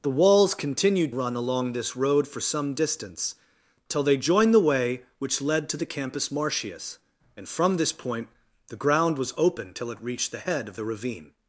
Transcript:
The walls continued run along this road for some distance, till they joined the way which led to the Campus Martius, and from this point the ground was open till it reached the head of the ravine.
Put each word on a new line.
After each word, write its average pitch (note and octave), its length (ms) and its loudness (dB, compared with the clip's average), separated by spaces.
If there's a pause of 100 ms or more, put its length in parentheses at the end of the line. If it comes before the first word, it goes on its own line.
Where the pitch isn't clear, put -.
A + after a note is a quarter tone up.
The D3 60 0
walls F#3+ 460 6
continued E3 580 0
run B2 260 -2
along B2+ 360 0
this A#2+ 240 -6
road C#3 300 2
for B2 140 -10
some C#3+ 340 -2
distance, B2+ 640 -4 (520)
till D3+ 140 -2
they C#3 140 4
joined F#3+ 360 4
the G#3 140 8
way B2+ 360 2 (180)
which C3 200 -2
led D3+ 280 0
to - 80 -4
the C#3+ 100 -4
Campus C#3 460 -6
Martius, C#3+ 680 -4 (380)
and G2+ 120 -14
from F#3 280 0
this D#3+ 160 0
point A#2 340 -6 (400)
the A#2 100 -12
ground D3+ 400 2
was C3 200 -4
open D#3 380 0
till A#2 180 -8
it G#2 100 -14
reached A#2+ 300 -6
the A2 80 -10
head C#3 280 -4
of G2 100 -12
the G#2+ 100 -6
ravine. G#2+ 480 -8 (140)